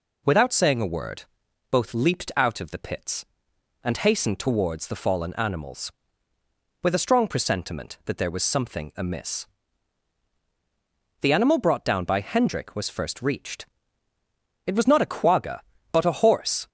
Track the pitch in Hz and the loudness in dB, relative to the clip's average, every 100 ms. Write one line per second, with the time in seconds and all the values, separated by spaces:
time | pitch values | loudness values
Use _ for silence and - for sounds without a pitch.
0 | _ _ - 160 247 - 165 123 98 82 | _ _ 2 4 4 2 2 2 0 -2
1 | 55 - - _ _ _ _ 127 110 117 | -6 -10 -16 _ _ _ _ 0 0 0
2 | 147 180 - - 123 - 85 87 - - | 0 0 -4 0 0 -2 -10 -10 -10 -10
3 | - - - _ _ _ _ _ 123 120 | -8 -10 -12 _ _ _ _ _ -6 0
4 | 214 220 117 95 - 110 90 80 - 104 | 2 2 -2 -2 0 0 0 -4 -8 -4
5 | 107 92 85 - 110 87 71 64 - _ | 0 0 -2 -4 -4 -4 -8 -12 -14 _
6 | _ _ _ _ _ _ _ _ 180 170 | _ _ _ _ _ _ _ _ 0 0
7 | - 254 - 127 - 95 - 78 - - | 4 4 4 -2 0 -2 -2 -8 -8 -10
8 | - 101 90 87 - 139 120 - 76 - | -8 -2 -2 -2 -2 -2 -2 -6 -8 -6
9 | 90 87 - - - _ _ _ _ _ | -6 -6 -8 -10 -12 _ _ _ _ _
10 | _ _ _ _ _ _ _ _ _ _ | _ _ _ _ _ _ _ _ _ _
11 | _ _ 139 156 254 320 175 127 - 98 | _ _ 2 4 4 4 2 0 0 0
12 | 90 98 - 233 240 80 - 104 - - | 2 -2 0 0 0 -2 -6 -8 -6 -6
13 | 80 - 127 131 - - - _ _ _ | -6 -4 -4 -4 -10 -14 -16 _ _ _
14 | _ _ _ _ _ _ - 196 233 294 | _ _ _ _ _ _ -4 0 4 4
15 | 190 - 165 175 76 64 _ _ _ 165 | 2 0 2 2 0 -12 _ _ _ 2
16 | 170 143 226 190 - - - | 2 4 4 4 -2 -6 -6